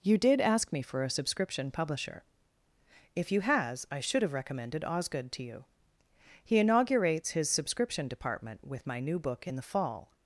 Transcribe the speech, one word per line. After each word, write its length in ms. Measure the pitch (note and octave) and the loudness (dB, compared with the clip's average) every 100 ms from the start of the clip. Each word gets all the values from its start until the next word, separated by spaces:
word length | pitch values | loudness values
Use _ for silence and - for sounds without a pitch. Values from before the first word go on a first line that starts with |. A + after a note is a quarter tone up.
You 140 | F#3+ G#3+ | 4 6
did 240 | B3 C4+ | 6 6
ask 320 | - A3 - | 4 2 0
me 80 | D3 | -4
for 220 | B2+ C3+ | -4 -2
a 60 | C3 | -2
subscription 600 | - C3+ - F#3+ - C3+ | -2 -4 -4 -4 -4 -6
publisher. 540 | - D#3+ C#3+ - - _ _ _ _ _ _ _ - _ | -4 -4 -4 -6 -12 _ _ _ _ _ _ _ -20 _
If 160 | - E3+ | -6 0
you 100 | G3+ | 0
has, 440 | G3+ C#4 B2 B2+ - | 4 2 2 -6 -8
I 80 | C#3+ | -6
should 220 | - C4+ | 0 0
have 120 | G3 | 2
recommended 500 | C#3 - C3+ A#2+ D#3 | -2 -4 -6 -4 -4
Osgood 480 | E3 E3+ F3 C#3+ B2+ | -2 -2 -2 -6 -6
to 100 | - | -10
you. 220 | A#2+ A2+ - _ _ _ _ _ - - | -10 -12 -16 _ _ _ _ _ -20 -20
He 140 | - A3 | 2 4
inaugurates 720 | G#3+ A3+ B3+ B3+ F3 D#3+ - | 6 6 6 4 4 0 -2
his 180 | E3 D3+ | -2 0
subscription 580 | - D3 - A#3+ - C3+ | 0 -2 -2 -2 -2 -6
department 580 | - B2+ A2 A2+ A2 | -6 -6 -6 -8 -14
with 220 | C#3 C3+ - | -10 -10 -8
my 120 | B2 | -6
new 200 | C#3 F3 | -2 -2
book 280 | C#3+ B2 - | -2 -6 -6
in 80 | |
the 60 | C3 | -8
fall..... 500 | - G3+ D#3+ G#2 - _ | -4 -2 -2 -6 -14 _